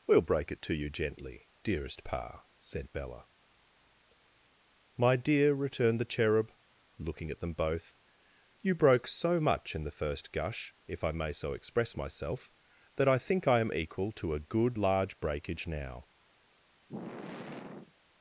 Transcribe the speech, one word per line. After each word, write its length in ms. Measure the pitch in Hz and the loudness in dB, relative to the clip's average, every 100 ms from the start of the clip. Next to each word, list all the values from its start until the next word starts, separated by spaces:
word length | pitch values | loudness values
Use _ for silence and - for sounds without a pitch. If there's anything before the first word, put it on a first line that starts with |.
| - | 6
'We'll 140 | 175 | 4
break 300 | 82 82 - | 6 0 0
it 100 | - | -8
to 100 | - | -4
you 160 | 80 73 | -2 -2
gently, 600 | 73 76 - 67 58 _ _ | -4 -4 -6 -14 -14 _ _
dearest 420 | - 82 67 - | -4 -2 -4 -8
Pa,' 400 | - 64 57 - _ _ | -6 -6 -6 -14 _ _
said 340 | - 80 65 | -10 -10 -8
Bella. 340 | 71 65 60 - _ _ _ _ _ _ _ _ _ _ _ _ _ _ _ _ - | -8 -8 -12 -18 _ _ _ _ _ _ _ _ _ _ _ _ _ _ _ _ 2
'My 200 | 120 131 | 2 4
dear,' 380 | 135 147 147 | 2 4 4
returned 460 | 139 139 - 117 113 | 4 -2 2 2 2
the 100 | 117 | -2
cherub, 420 | - 110 110 110 _ _ _ _ - | 2 4 4 2 _ _ _ _ -8
looking 320 | 78 - 80 | -8 -6 -8
at 100 | 69 | -6
them 140 | 85 | -6
both, 440 | 80 80 82 - _ _ _ _ _ _ _ | -2 -2 -2 -6 _ _ _ _ _ _ _
'you 140 | 190 | -2
broke 320 | 175 147 127 - | 6 6 6 4
so 340 | - 170 175 | -2 2 2
much 340 | 151 82 - | 2 2 -2
in 80 | 80 | -4
the 80 | 73 | -4
first 400 | - 78 71 - | -2 -2 -2 -4
Gush, 440 | - 80 - - _ - | -4 -4 -6 -12 _ -10
if 160 | 87 | -4
I 100 | 85 | -2
may 200 | 80 78 | -2 -4
so 200 | 76 76 | -4 -4
express 440 | 64 - - 117 - | -6 -2 0 0 -4
myself 540 | 71 - 76 123 - _ _ _ _ | -8 -6 -6 -6 -8 _ _ _ _
that 140 | - 135 | 2 4
I 100 | 131 | 4
think 280 | - 190 143 | 2 2 4
I 140 | 120 | 4
am 120 | 113 | 4
equal 380 | 82 80 - 98 | 0 -4 -2 -4
to 200 | - 87 | -2 -2
a 80 | 76 | -2
good 380 | 76 110 120 113 | 0 2 2 2
large 420 | 98 95 95 - | 2 2 0 -2
breakage 480 | 80 73 - 82 - | -2 -2 -4 -6 -4
now. 400 | 76 67 62 - _ _ _ _ _ _ _ _ - - - - - - - - - - _ _ _ | -6 -6 -10 -18 _ _ _ _ _ _ _ _ -12 -10 -12 -12 -12 -12 -14 -14 -16 -18 _ _ _